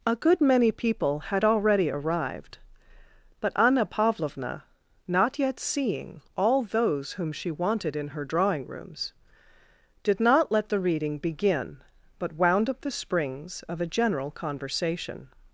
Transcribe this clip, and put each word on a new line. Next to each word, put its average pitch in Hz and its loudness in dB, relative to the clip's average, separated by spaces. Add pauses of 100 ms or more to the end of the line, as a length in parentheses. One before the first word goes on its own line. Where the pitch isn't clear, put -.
A 226 2
good 339 4
many 254 6
people 165 0
had 196 -2
already 208 4
arrived, 143 -4 (840)
but 208 -2
Anna 247 4
Pávlovna, 151 -2 (440)
not 185 2
yet 269 -2
seeing 180 -4 (140)
all 240 2
those 196 -2
whom 165 -4
she 170 -6
wanted 175 -2
in 147 -4
her 143 -8
drawing 165 0
rooms, - -12 (880)
did 196 0
not 247 4
let 214 0
the 208 0
reading 156 0
begin 165 -2 (400)
but 170 -6
wound 180 4
up 254 -6
the 285 -6
springs 151 -4
of 165 -6
a 175 0
general 170 -2
conversation. 143 -6 (260)